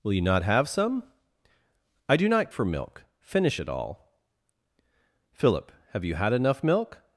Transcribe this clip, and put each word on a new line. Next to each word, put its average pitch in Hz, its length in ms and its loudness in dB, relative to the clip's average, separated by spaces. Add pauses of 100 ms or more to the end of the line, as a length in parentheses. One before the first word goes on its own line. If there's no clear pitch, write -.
"Will 104 100 0
you 92 80 2
not 92 220 2
have 110 260 2
some?" 233 340 -2 (1040)
"I 135 100 4
do 196 120 2
not 220 220 0
for - 160 -4
milk; 78 400 -4 (160)
finish - 400 0
it 73 100 -8
all." 64 500 -10 (1120)
"Philip, 104 380 0 (200)
have 90 140 -6
you 82 100 -4
had 104 180 -2
enough 131 300 0
milk?" 190 400 -2 (140)